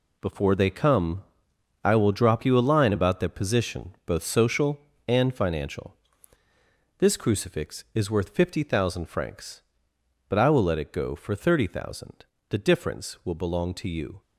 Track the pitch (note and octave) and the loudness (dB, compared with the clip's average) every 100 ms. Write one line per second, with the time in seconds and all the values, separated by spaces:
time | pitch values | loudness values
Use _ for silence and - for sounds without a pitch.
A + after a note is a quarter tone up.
0 | _ _ G2 - G2 G2 F#2+ - D3+ B2 | _ _ -8 0 2 4 2 2 2 2
1 | E2+ F#2 - _ _ _ _ _ G2 A2 | 0 -6 -12 _ _ _ _ _ 2 4
2 | G#2 G2 A#2 A2+ C3 B2 B2 D#3 B2 F#2+ | 2 4 2 2 2 2 4 4 4 4
3 | F2+ F#2 F2+ - G2 A#2+ - - F#2 - | 0 0 -4 -4 -2 0 -2 -10 -14 -18
4 | - E2 - - A#2 - C#3+ C#3+ _ _ | -4 -4 0 0 0 2 -2 -2 _ _
5 | - B2 B2+ - F#2+ D#2+ C#2+ - - _ | 2 4 2 0 -2 -2 -6 -10 -16 _
6 | _ _ _ _ _ _ _ _ _ _ | _ _ _ _ _ _ _ _ _ _
7 | G3 - - G#2 F2+ - D#2 - - A2 | 2 2 0 -2 -2 -8 -8 -12 -6 -4
8 | G2+ G#2+ F#2 - F3 D#3+ D3 A2 F#2 F2 | 0 -2 -2 0 0 0 -2 0 0 -2
9 | E2 - A#1+ - - - _ _ _ _ | -6 -6 -6 -10 -18 -20 _ _ _ _
10 | _ _ _ G2 C3 D3 F2+ D#2+ D2 F2+ | _ _ _ 2 4 4 2 0 -4 -6
11 | B1+ D2 - G2+ E3+ E3+ G2 - - - | -6 -6 -6 -2 0 0 0 -4 -10 -14
12 | - - - _ _ G#2 F3 E3+ - G1+ | -18 -20 -20 _ _ -2 0 0 0 -8
13 | - - F#2 E2 F2+ F2 F2 F2 F#2+ E2 | -14 -10 -8 -4 -4 -2 -4 -6 -6 -6
14 | C#2 F#2+ _ | -8 -14 _